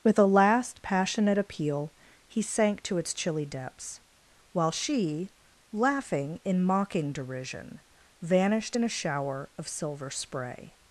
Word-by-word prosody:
With 220 -3 +5
a 210 - +9
last 200 +5 +5
passionate 200 +2 +2
appeal 150 -6 -2 0.3
he 220 - -2
sank 210 -1 +1
to 195 - -2
its 165 - -1
chilly 155 -4 -2
depths, 135 -2 -10 0.5
while 165 -2 +2
she, 180 - -1 0.4
laughing 215 - 0
in 185 -1 +2
mocking 190 -5 +1
derision, 130 -3 -9 0.4
vanished 195 +6 +2
in 240 - +2
a 235 - +1
shower 140 -8 -3
of 165 - -10
silver 145 -4 -6
spray. 125 -3 -7
185 Hz, 130 wpm, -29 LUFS, 145-210 Hz, 0.5 s, a